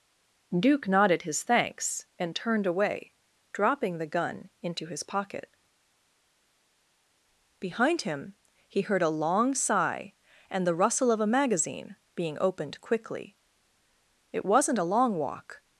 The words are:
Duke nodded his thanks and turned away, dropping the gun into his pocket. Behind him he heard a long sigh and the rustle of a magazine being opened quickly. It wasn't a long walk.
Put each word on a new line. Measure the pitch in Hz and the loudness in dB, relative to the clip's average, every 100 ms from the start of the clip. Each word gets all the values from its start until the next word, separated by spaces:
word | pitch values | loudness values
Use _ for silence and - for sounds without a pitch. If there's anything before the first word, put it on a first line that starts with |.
| _ _ _ _ _ 175 | _ _ _ _ _ 2
Duke | 240 285 208 | 4 4 4
nodded | 190 202 160 | 4 6 4
his | 160 151 | 0 -6
thanks | - 240 151 - - - - _ | 2 2 2 -4 -6 -6 -12 _
and | 175 165 | -6 -4
turned | 233 220 190 | 0 0 0
away, | 170 202 - - _ _ _ _ | 0 0 -2 -10 _ _ _ _
dropping | - 208 277 214 165 | 0 0 2 -2 -4
the | 160 | -4
gun | 175 156 - - _ | -2 -2 -6 -16 _
into | 175 170 160 | -8 -8 -8
his | 156 | -10
pocket. | - 202 196 - - _ _ _ _ _ _ _ _ _ _ _ _ _ _ _ _ _ _ _ _ _ | -4 -6 -4 -10 -12 _ _ _ _ _ _ _ _ _ _ _ _ _ _ _ _ _ _ _ _ _
Behind | 185 170 262 339 | -10 0 2 2
him | - 143 190 - _ _ _ | -2 -6 -8 -18 _ _ _
he | - | -4
heard | 196 190 | 0 2
a | 165 | 2
long | 156 156 190 247 | 2 0 2 2
sigh | 269 - 202 156 64 113 _ _ - _ | 0 0 2 2 -2 -10 _ _ -20 _
and | 190 175 | 0 0
the | |
rustle | 165 208 - 254 | 4 2 4 2
of | 220 | 2
a | 214 | 2
magazine | 247 277 185 - 80 - - _ | 2 2 0 -2 -6 -14 -18 _
being | - 165 147 | -6 -6 0
opened | 190 - 151 - | -2 0 -10 -10
quickly. | - 226 - 101 - _ _ _ _ _ _ _ _ _ _ | -4 -4 -4 -12 -12 _ _ _ _ _ _ _ _ _ _
It | - | -6
wasn't | 185 233 302 233 | 2 2 4 0
a | |
long | 170 208 254 180 | 2 2 2 0
walk. | 131 - - - _ | -4 -6 -14 -20 _